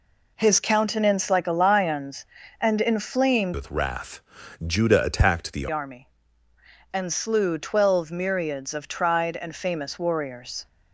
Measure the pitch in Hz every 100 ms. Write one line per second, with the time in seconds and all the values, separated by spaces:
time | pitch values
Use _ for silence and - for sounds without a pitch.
0 | _ _ _ - 220 190 - 214 214 220
1 | 208 196 - 185 170 170 185 208 175 147
2 | 139 - - - - _ 226 214 226 220
3 | - 254 262 240 185 80 - 76 69 62
4 | - - _ - - - 82 90 110 98
5 | - - 98 85 - 73 67 156 139 127
6 | _ _ _ _ _ _ - - _ 190
7 | 185 - 220 220 190 160 - 214 202 185
8 | 156 175 185 185 160 139 135 151 - -
9 | 175 170 170 160 170 - 185 165 139 -
10 | 175 160 139 123 123 - - _ _